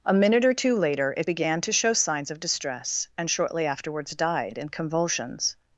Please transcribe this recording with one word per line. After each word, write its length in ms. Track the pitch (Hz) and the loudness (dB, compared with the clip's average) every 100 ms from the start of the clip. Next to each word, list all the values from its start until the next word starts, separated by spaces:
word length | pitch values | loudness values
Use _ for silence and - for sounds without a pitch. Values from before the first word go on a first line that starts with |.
A 100 | - | 4
minute 320 | 196 202 240 | 4 6 6
or 80 | 254 | 4
two 240 | 254 254 233 | 4 2 2
later 360 | 160 139 135 | 2 2 0
it 120 | - | 0
began 360 | 170 170 160 160 | -2 0 0 0
to 100 | 220 | 0
show 200 | 208 226 | 0 2
signs 380 | 226 - 151 143 | 0 0 -2 -4
of 80 | 156 | -8
distress 720 | 170 - 143 127 - - - - | -4 -4 -4 -6 -6 -6 -6 -6
and 120 | 165 | -4
shortly 380 | - 165 165 156 | 0 0 0 -2
afterwards 480 | 135 156 151 143 | -2 -4 -6 -8
died 420 | 147 165 165 104 127 | -2 0 0 -2 -6
in 120 | 147 | -8
convulsions. 880 | - 160 160 170 - 120 113 - - _ | -6 -2 0 0 -2 -4 -4 -6 -6 _